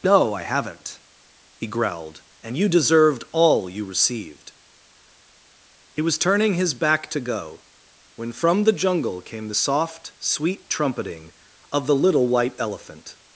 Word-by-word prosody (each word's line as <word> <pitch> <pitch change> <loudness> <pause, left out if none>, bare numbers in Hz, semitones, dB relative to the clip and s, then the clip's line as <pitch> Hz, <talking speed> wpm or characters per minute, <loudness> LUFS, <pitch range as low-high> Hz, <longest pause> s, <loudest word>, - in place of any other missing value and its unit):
"No, 190 - +5
I - - -6
haven't," - - -5 0.6
he 115 - -7
growled, 85 -8 -5 0.2
"and 115 +4 -8
you 200 +4 +2
deserved 155 - +4
all 160 - +3
you 105 +3 -7
received!" 95 -3 -1 1.4
He 150 - -3
was 155 -1 +1
turning 205 +4 +3
his 175 -4 0
back 155 +4 +1
to 155 -1 -3
go, 120 - -7 0.5
when 115 +1 -8
from 170 - +1
the 220 - +6
jungle 180 - -1
came 110 +3 -11
the 105 - -5
soft, 160 +8 -1
sweet 165 +5 -2
trumpeting 85 - -4 0.4
of 145 -2 -1
the 145 - +4
little 135 -4 +3
White 120 0 +1
Elephant. 105 -2 -8
145 Hz, 145 wpm, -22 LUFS, 110-165 Hz, 1.4 s, the